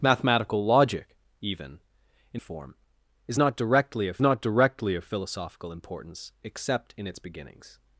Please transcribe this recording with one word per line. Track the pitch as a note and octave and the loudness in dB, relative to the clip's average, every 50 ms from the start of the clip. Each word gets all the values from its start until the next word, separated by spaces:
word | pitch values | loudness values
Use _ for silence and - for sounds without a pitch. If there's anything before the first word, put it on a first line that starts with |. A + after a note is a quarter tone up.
| - | 6
Mathematical | C3 B2+ - - C3 A#2+ A#2 A2 - A2 G#2 G#2 | 4 4 4 4 2 2 2 2 0 -2 -2 2
logic, | G#2+ A#2 C3+ C#3+ C3 - - - _ _ _ _ _ _ _ | 4 6 6 6 4 2 -6 -8 _ _ _ _ _ _ _
even" | - G2+ F#2+ - D2+ C2+ C#2 D#2+ _ _ _ _ _ _ _ _ _ _ - | -8 -8 -8 -8 -10 -16 -16 -20 _ _ _ _ _ _ _ _ _ _ -12
in | |
form, | D#2+ - - E2 D#2 C#2+ C2+ - _ _ _ _ _ _ _ _ _ _ | -12 -12 -10 -12 -12 -12 -16 -20 _ _ _ _ _ _ _ _ _ _
is' | - A#2+ | -6 0
not | C3+ D3 C#3 A#2+ | 2 2 2 2
directly | - A#2 A2 B2+ C#3 C#3 _ - A2+ G2+ | -2 0 4 4 4 2 _ -4 -2 -2
of | F2+ F2+ - | -2 0 2
not | C3+ C#3 C3+ A#2 | 2 2 2 2
directly | - A2+ G#2+ A#2+ C3 C3 _ - A2+ G2+ F#2 | 0 0 4 4 4 4 _ -2 -2 -2 -2
of | E2+ D#2+ | -2 -4
philosophical | - A2 G2+ F#2+ - - G2 F2 E2+ - _ - E2+ | -6 -6 -6 -6 -6 -8 -10 -10 -12 -12 _ -14 -12
importance | E2+ E2+ - - F2+ D#2+ - E2+ E2 - - - _ _ | -12 -14 -12 -12 -12 -12 -12 -14 -16 -16 -18 -18 _ _
except | - B2 _ - - - C3 A#2+ _ _ - | -16 -16 _ -8 -4 -4 -4 -4 _ _ -14
in | - G2+ | -12 -12
its | F#2+ F2 - | -12 -12 -12
beginnings. | - F#2 D#2+ D#2+ C#2+ - - - - - - _ _ _ _ | -16 -16 -14 -14 -18 -18 -20 -20 -20 -20 -20 _ _ _ _